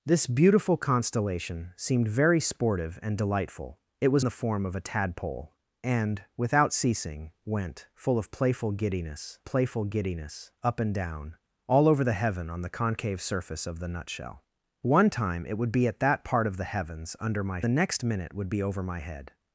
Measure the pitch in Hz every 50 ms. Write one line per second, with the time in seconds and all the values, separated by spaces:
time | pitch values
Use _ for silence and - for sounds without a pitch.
0 | _ 143 165 165 - - 120 127 165 190 202 208 - - 175 - - 147 127 123
1 | 117 - - 120 104 101 92 85 - - 90 82 85 90 - - - - 131 120
2 | 117 107 104 127 147 170 175 160 - - - _ 120 113 101 87 82 82 87 -
3 | - 107 107 101 107 101 101 101 90 - - - 71 64 69 _ _ _ _ _
4 | - 135 131 143 131 120 - - - 113 107 101 98 92 90 95 - - - 110
5 | 98 92 85 - - 82 67 60 - - _ _ _ _ _ _ - 127 123 117
6 | 110 104 107 101 - _ _ - 120 117 - 147 147 - - - - 127 110 -
7 | - 85 76 76 85 78 _ _ _ 107 107 104 95 80 73 - - _ _ -
8 | - 139 127 113 98 - - - 135 127 123 - 120 107 104 98 107 101 92 92
9 | 85 78 73 - - - - _ _ - - 131 131 127 - 117 104 101 104 110
10 | 95 95 90 80 76 73 - - - - _ _ - 120 - - 113 107 98 101
11 | 90 82 80 76 71 78 82 _ _ _ _ _ _ - 127 139 151 156 156 135
12 | 135 120 107 92 120 113 95 90 85 82 85 87 87 92 - - 120 113 110 -
13 | - 107 98 87 - - 101 92 87 - 95 - - 90 85 82 90 87 87 87
14 | - - - - 64 58 - - _ _ _ _ _ _ _ _ - 123 139 175
15 | 208 214 - 123 110 92 85 87 80 - 107 101 120 117 107 127 123 117 110 _
16 | 127 139 143 - _ - 131 120 110 107 95 90 90 - - 104 85 80 82 80
17 | 80 - - - 107 113 107 104 95 98 92 90 113 117 120 147 185 - - -
18 | 123 117 110 95 85 - 71 98 101 92 107 101 98 101 95 98 92 92 87 87
19 | 73 82 78 71 67 64 _ _ _ _